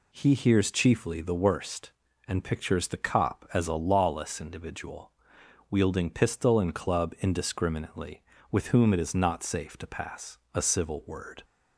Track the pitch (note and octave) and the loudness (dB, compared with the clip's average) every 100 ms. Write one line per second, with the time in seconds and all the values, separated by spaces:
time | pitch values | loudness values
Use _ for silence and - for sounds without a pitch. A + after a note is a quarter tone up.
0 | _ - C#3+ C3+ B2 A2 G2 - B2+ A2+ | _ 0 2 4 6 6 4 2 4 4
1 | E2+ E2 E2 F2 G2 D#2+ - - - _ | 0 -6 -4 2 2 2 -6 -14 -16 _
2 | _ _ - F#2+ - A2+ - F#2 - - | _ _ -4 -4 -2 -6 0 0 0 -6
3 | - A2 E2+ - - F#2 E2 D#2+ E2+ G2 | -2 0 0 -4 -6 -4 -2 -2 2 2
4 | F2+ D2+ D2+ - D#2+ D#2+ D#2+ D2+ - - | 2 -2 -8 -10 -12 -12 -12 -12 -14 -14
5 | - _ _ - - _ _ G2+ F#2+ F#2 | -18 _ _ -20 -20 _ _ 2 4 2
6 | F2 - A#2+ - B2+ A2+ F2 - - F2 | -2 0 0 2 2 4 2 -2 -2 0
7 | E2 - G2 F2+ - - E2+ D#2 D#2 - | -2 -2 -2 -2 -4 -2 -2 -2 -8 -12
8 | E2 - _ _ _ G#2 - B2 A2+ F#2 | -14 -14 _ _ _ -2 4 4 6 4
9 | D#2+ F#2 F2+ E2 - E2+ D2 - - - | 0 0 0 -2 -6 -6 -8 -14 -14 -10
10 | - - - - _ F#2+ - G2 D#2+ D2 | -10 -12 -16 -20 _ -2 0 0 -2 -6
11 | - - - - - _ _ | -10 -14 -14 -18 -20 _ _